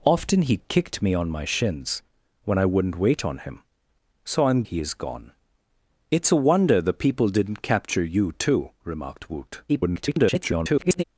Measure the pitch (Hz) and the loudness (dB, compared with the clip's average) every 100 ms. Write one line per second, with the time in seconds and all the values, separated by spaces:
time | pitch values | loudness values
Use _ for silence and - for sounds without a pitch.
0 | - 165 - 190 143 98 _ 175 - - | 4 2 2 0 2 -2 _ -2 -2 -4
1 | 101 90 85 78 73 - 113 76 64 - | 0 0 -2 -4 -4 -2 -2 -4 -8 -10
2 | _ _ _ _ - 95 95 95 92 85 | _ _ _ _ -2 0 2 2 0 0
3 | 101 147 87 67 - - _ _ _ _ | 0 0 -4 -8 -12 -16 _ _ _ _
4 | _ _ - - 135 127 110 85 76 - | _ _ -6 0 2 2 0 -4 -6 -8
5 | 69 60 57 _ _ _ _ _ _ _ | -10 -10 -16 _ _ _ _ _ _ _
6 | _ 165 - 160 135 185 185 101 85 - | _ -2 2 4 4 4 4 4 2 0
7 | 135 135 110 101 98 104 - 107 - 95 | -2 2 2 2 0 -6 -2 -2 0 -2
8 | 85 92 95 - - 120 69 _ - 80 | 0 0 0 -2 0 0 -2 _ -10 -8
9 | 67 - - 78 64 - - 147 90 90 | -10 -14 -10 -10 -10 -20 -4 0 0 0
10 | - 151 110 - - 82 82 147 175 180 | -2 2 2 2 -2 -2 0 0 0 -2
11 | 175 | -4